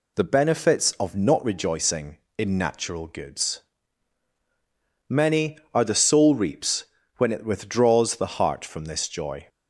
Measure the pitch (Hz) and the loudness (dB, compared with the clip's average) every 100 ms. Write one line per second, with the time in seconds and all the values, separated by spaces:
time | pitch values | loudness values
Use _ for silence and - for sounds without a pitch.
0 | _ - 95 135 151 156 - 139 - - | _ -4 2 2 2 2 2 2 0 -2
1 | 95 101 101 156 120 90 92 80 - 80 | -4 0 2 2 0 -2 -4 -2 -2 -4
2 | 73 80 _ - 104 95 85 - - 85 | -8 -18 _ -6 -2 0 -2 -4 -10 -8
3 | 80 - 71 71 - - _ _ _ _ | -10 -12 -14 -6 -6 -6 _ _ _ _
4 | _ _ _ _ _ _ _ _ _ _ | _ _ _ _ _ _ _ _ _ _
5 | _ 131 156 156 156 - _ 117 113 104 | _ 0 2 2 -2 -8 _ -2 0 2
6 | - 151 151 131 90 71 - - - _ | 4 6 6 4 -2 -4 -6 -6 -8 _
7 | _ _ 120 107 110 98 101 113 120 117 | _ _ -2 -2 -4 -6 -4 2 4 4
8 | 113 - 95 - 90 67 - 82 78 78 | 2 -2 -6 0 -2 -2 -10 -12 -8 -8
9 | - - 76 71 - _ | -8 -6 -8 -10 -16 _